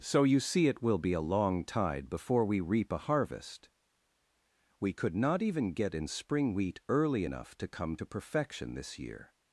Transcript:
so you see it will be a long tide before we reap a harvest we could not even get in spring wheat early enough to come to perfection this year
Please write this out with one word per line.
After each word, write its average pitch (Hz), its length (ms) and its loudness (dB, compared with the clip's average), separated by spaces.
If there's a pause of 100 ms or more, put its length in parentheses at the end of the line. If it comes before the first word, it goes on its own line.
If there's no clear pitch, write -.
so 143 200 4
you 135 160 6
see 165 280 4
it 127 140 0
will 113 160 4
be 87 160 2
a 85 80 2
long 92 420 2
tide 73 460 -2
before 117 340 0
we 101 160 2
reap 95 320 0
a 87 60 -2
harvest 101 720 -4 (1080)
we 98 140 0
could 85 220 -2
not 151 280 2
even 160 300 0
get 98 200 -2
in 78 140 -4
spring 143 480 -2
wheat 92 320 -2
early 135 380 2
enough 65 340 -6
to 92 100 -6
come 82 300 -4
to 78 100 -6
perfection 98 680 -6
this - 240 -10
year 57 360 -12 (180)